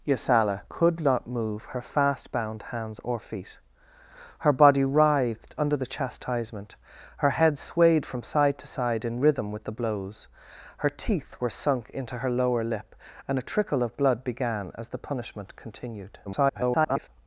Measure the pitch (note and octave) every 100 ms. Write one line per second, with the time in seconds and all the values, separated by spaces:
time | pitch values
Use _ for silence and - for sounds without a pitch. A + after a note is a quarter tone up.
0 | - C3 - A#2+ G#2+ G2 - - E3+ E3
1 | D3 B2+ - B2 A2 G#2+ - B2 - D3+
2 | C#3+ C3+ - B2 A2 A2 - A#2+ A2 G#2+
3 | A#2 A#2+ - G#2+ F#2 - _ _ _ -
4 | - - - - D3+ C3+ D3 C#3 C3+ C#3+
5 | D3+ D3 B2 A2 - - D3 C#3+ B2+ -
6 | C3 - - A#2+ A2+ G#2 G2+ - - -
7 | - - C#3+ - D#3+ D3 - - E3+ D#3+
8 | - B2 - D3+ C#3+ C#3+ - - B2 A#2
9 | A#2 A#2+ D3 C#3 G#2 G#2 - A2 A2+ G#2+
10 | G2 G#2+ - - - - - - C#3+ -
11 | - F#3 - - B2 - D3+ B2+ A#2 -
12 | B2+ B2 B2+ B2 B2+ A#2+ A2+ G#2+ - -
13 | - - - C3+ - - - C3 A#2+ -
14 | C#3 B2 B2 A#2 B2 A2 F#2 - A2+ B2
15 | - C3 A#2 G#2+ G2 - - - B2 G#2+
16 | G2 - G2+ G2 C#3 - B2+ B2 D#3 -
17 | - -